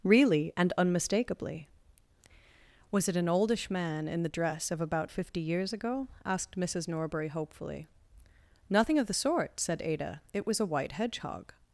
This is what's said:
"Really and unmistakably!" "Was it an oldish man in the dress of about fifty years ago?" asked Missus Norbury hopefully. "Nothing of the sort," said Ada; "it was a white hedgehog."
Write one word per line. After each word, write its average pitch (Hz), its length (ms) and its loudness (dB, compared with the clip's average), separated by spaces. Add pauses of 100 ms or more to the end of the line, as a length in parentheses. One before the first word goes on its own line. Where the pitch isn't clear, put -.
"Really 190 540 6
and 180 220 4
unmistakably!" 175 880 0 (1200)
"Was 202 180 2
it 185 80 -2
an 175 140 2
oldish 208 400 2
man 160 380 -2
in 165 160 -2
the 160 100 -4
dress 160 380 -2
of 160 100 -4
about 160 300 -2
fifty - 320 -6
years 175 320 -2
ago?" 254 340 -4 (160)
asked - 320 -4
Missus 180 320 -4
Norbury 160 400 -4
hopefully. 151 640 -8 (800)
"Nothing 226 280 4
of 240 100 2
the 190 60 -4
sort," 269 480 0
said - 220 -2
Ada; 156 400 -4 (120)
"it 196 120 -4
was 214 140 0
a 220 60 2
white 147 260 -2
hedgehog." - 600 -6 (220)